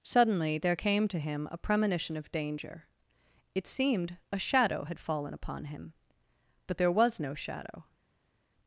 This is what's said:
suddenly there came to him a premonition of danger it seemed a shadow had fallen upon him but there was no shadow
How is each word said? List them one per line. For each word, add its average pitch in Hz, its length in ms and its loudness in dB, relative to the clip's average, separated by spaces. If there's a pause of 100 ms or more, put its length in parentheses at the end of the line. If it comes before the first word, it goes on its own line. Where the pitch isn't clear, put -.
suddenly 185 540 4
there 175 180 2
came 208 360 2
to 165 100 -2
him 147 320 -4
a 170 60 -10
premonition 208 580 0
of 151 160 -8
danger 151 540 -6 (680)
it 190 140 -2
seemed 190 480 2 (160)
a 196 60 -2
shadow 190 480 2
had 156 160 -8
fallen 151 340 -2
upon 139 320 -6
him 160 260 -10 (760)
but - 140 -4
there 180 140 4
was 220 260 4
no 147 160 -4
shadow - 520 -10 (800)